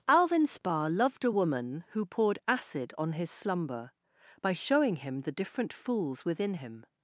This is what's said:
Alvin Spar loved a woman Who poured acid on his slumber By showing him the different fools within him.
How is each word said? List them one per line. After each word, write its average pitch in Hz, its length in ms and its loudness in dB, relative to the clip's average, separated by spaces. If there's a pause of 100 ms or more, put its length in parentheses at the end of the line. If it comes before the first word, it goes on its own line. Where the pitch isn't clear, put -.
Alvin 330 380 6
Spar 160 440 -2
loved 220 340 2
a 247 80 2
woman 156 600 0
Who 214 140 -2
poured 208 420 0
acid 156 500 -4
on 160 160 -2
his 160 180 -4
slumber 143 640 -4 (480)
By 190 120 0
showing 269 440 2
him 131 240 -6
the 143 120 -6
different - 400 -6
fools 175 520 -4
within 190 300 -2
him. 117 320 -10 (180)